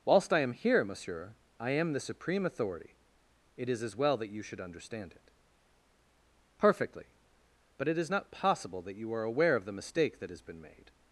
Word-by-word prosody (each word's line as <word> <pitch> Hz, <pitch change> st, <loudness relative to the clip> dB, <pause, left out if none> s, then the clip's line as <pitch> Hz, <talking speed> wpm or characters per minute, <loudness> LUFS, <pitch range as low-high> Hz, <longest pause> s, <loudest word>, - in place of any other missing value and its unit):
"Whilst 195 Hz, 0 st, +6 dB
I 170 Hz, -, +7 dB
am 130 Hz, -4 st, +1 dB
here, 230 Hz, -, +4 dB
monsieur, 95 Hz, 0 st, -8 dB, 0.2 s
I 120 Hz, +3 st, -2 dB
am 155 Hz, +2 st, +2 dB
the 130 Hz, -, -1 dB
supreme 180 Hz, +7 st, -2 dB
authority. 170 Hz, -, -4 dB, 0.6 s
It 125 Hz, 0 st, -7 dB
is 125 Hz, -3 st, -1 dB
as 115 Hz, -4 st, -5 dB
well 140 Hz, +1 st, +4 dB
that 110 Hz, -2 st, -6 dB
you 105 Hz, +1 st, -9 dB
should -, -, -11 dB
understand 90 Hz, +2 st, -11 dB
it." -, -, -29 dB, 1.3 s
"Perfectly. -, -, +3 dB, 0.6 s
But 135 Hz, -, -2 dB
it 165 Hz, +1 st, +2 dB
is 170 Hz, 0 st, 0 dB
not 200 Hz, 0 st, -1 dB
possible 180 Hz, -, 0 dB
that 100 Hz, 0 st, -10 dB
you 110 Hz, +1 st, -8 dB
are 115 Hz, -1 st, -2 dB
aware 150 Hz, +10 st, +5 dB
of 105 Hz, -, -2 dB
the 105 Hz, -, -7 dB
mistake 100 Hz, -, -1 dB
that -, -, -9 dB
has -, -, -13 dB
been 80 Hz, -1 st, -15 dB
made." 75 Hz, -, -22 dB
115 Hz, 195 wpm, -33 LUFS, 100-160 Hz, 1.3 s, I